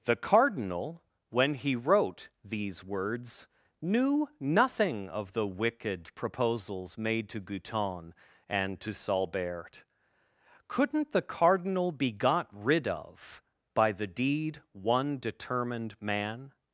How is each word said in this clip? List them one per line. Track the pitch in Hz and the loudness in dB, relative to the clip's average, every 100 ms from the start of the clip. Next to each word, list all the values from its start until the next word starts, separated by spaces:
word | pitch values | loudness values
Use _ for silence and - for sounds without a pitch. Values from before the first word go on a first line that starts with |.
The | - | 2
cardinal, | 117 - 208 269 180 98 87 127 170 _ _ _ | 0 6 6 6 0 -2 -4 -4 -10 _ _ _
when | 120 139 | 2 2
he | 139 143 | 2 0
wrote | 123 127 202 110 82 - _ | 0 4 4 4 -4 -18 _
these | 98 107 101 90 | -8 -4 -4 -6
words, | 92 98 98 120 123 - - _ _ _ | -6 -4 -2 -4 -8 -14 -18 _ _ _
knew | 165 226 269 285 294 _ | -2 2 2 0 -2 _
nothing | 139 175 254 - 202 110 95 | 0 2 2 2 0 0 -6
of | 92 98 | -6 -4
the | 117 | -2
wicked | 104 92 113 113 107 92 82 | -2 0 -2 0 -4 -4 -8
proposals | - 120 - 117 117 101 95 92 - | -8 -8 0 0 0 -4 -8 -8 -4
made | 110 113 104 | -2 -2 -2
to | 110 | -8
Guiton | 92 98 - 113 101 90 82 - _ _ - | -6 -8 -4 -2 -2 -4 -12 -20 _ _ -4
and | 101 95 92 | -2 -2 -4
to | 113 | -8
Salbert. | 101 - 95 92 95 90 87 - - _ _ _ _ _ _ _ - _ | -6 0 0 0 -2 -4 -6 -12 -20 _ _ _ _ _ _ _ -20 _
"Couldn't | - 277 302 294 | 0 2 0 2
the | 190 | 0
cardinal | - - 170 190 180 190 180 | -2 4 4 4 2 0 -2
be | 143 131 | 0 -2
got | 104 127 170 - | 2 2 2 -2
rid | 104 107 160 107 | -4 2 2 2
of | 80 80 85 - - _ _ _ | -4 -8 -18 -20 -20 _ _ _
by | - 110 | 2 4
the | 101 104 | 2 -6
deed | 87 131 151 156 156 _ | 0 0 0 -4 -8 _
one | 101 98 123 143 139 | -4 2 2 2 -4
determined | 120 - - 123 120 117 113 - | -6 -8 -6 -4 -2 -4 -8 -6
man?" | 104 104 104 117 135 _ _ | -4 -2 -2 -8 -14 _ _